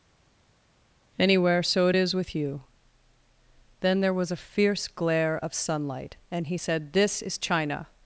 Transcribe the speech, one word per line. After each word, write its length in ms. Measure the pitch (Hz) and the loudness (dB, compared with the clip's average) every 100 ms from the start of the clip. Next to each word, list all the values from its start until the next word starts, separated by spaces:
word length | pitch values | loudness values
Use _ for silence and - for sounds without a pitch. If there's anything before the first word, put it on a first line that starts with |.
| _ _ _ _ _ _ _ _ _ _ _ - | _ _ _ _ _ _ _ _ _ _ _ 0
"Anywhere 440 | 190 190 175 175 | 4 4 4 2
so 240 | 170 190 180 | 2 2 4
it 80 | |
is 200 | 185 180 | 4 2
with 200 | 185 175 | -2 -4
you." 280 | 160 143 143 - _ _ _ _ _ _ _ _ _ _ _ | -4 -4 -6 -14 _ _ _ _ _ _ _ _ _ _ _
Then 180 | 185 190 | 0 2
there 140 | 190 | 2
was 180 | 185 175 | 0 -2
a 40 | 175 | -4
fierce 520 | - - 202 202 - | -4 2 2 2 -6
glare 520 | - 165 160 160 156 | -2 0 2 2 -2
of 120 | 160 | -4
sunlight, 640 | - - 156 143 131 131 - _ | -6 -2 -2 -4 -6 -10 -16 _
and 180 | 175 151 | -6 -4
he 100 | |
said, 380 | 175 - 160 147 | -4 -2 -2 0
"This 280 | 170 202 - | 2 2 0
is 160 | - - | -8 -8
China." 500 | - 170 151 - - _ | -2 -2 0 -6 -8 _